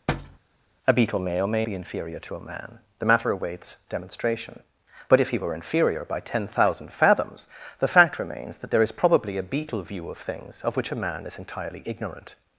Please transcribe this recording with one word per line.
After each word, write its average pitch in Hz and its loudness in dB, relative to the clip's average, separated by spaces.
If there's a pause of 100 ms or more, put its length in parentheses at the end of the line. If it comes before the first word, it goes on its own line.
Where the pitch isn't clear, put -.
(880)
A 127 6
beetle 113 2
may 90 0
or 95 2
may 110 0
be 107 -4
inferior 85 -6
to - -10
a 87 -10
man - -12 (180)
the 107 -4
matter 113 4
awaits 90 -4 (140)
demonstration; 107 -4 (480)
but 131 10
if 127 2
he 117 0
were 90 -2
inferior 85 0
by 82 -4
ten 107 -4
thousand - 0
fathoms, - 2 (320)
the 135 2
fact 175 6
remains 82 -8
that - -8
there 113 6
is 110 4
probably 131 2
a 95 -2
beetle 131 -4
view 87 -6
of 82 -8
things - -8
of - -2
which - -2
a 143 -2
man 87 -4
is 87 -10
entirely 87 -8
ignorant. - -6 (240)